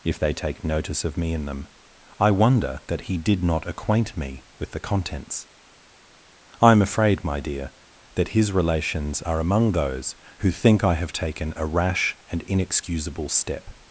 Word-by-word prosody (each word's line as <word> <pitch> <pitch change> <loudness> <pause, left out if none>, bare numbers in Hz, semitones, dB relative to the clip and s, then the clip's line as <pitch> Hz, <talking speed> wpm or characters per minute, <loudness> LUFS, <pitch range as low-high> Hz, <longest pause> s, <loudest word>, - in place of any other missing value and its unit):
If - - -2
they - - 0
take - - -6
notice 80 -1 -2
of - - -5
me 80 -1 -2
in 75 -3 -4
them, 70 0 -8 0.5
I 105 +1 +6
wonder 105 - +3
that - - -4
he 95 - -4
did 90 +2 +1
not 80 -2 0
acquaint 110 0 -1
me 65 -5 -8
with - - -8
the - - -7
contents. 100 -2 -4 1.2
I 115 0 +11
am 105 -2 +7
afraid, 100 0 +2
my 70 -1 -3
dear, 70 -1 -7 0.4
that - - 0
his 110 -2 +3
relations 80 -4 0
are 80 -2 -2
among 100 +6 +3
those 70 -6 -2 0.2
who 100 -3 +2
think 110 +3 +5
I 90 -3 +4
have 80 -1 -5
taken 80 0 -4
a 80 -1 -3
rash 90 +3 +1
and 85 -2 -4
inexcusable 90 -4 -1
step. - - 0
85 Hz, 175 wpm, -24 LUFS, 75-100 Hz, 1.2 s, I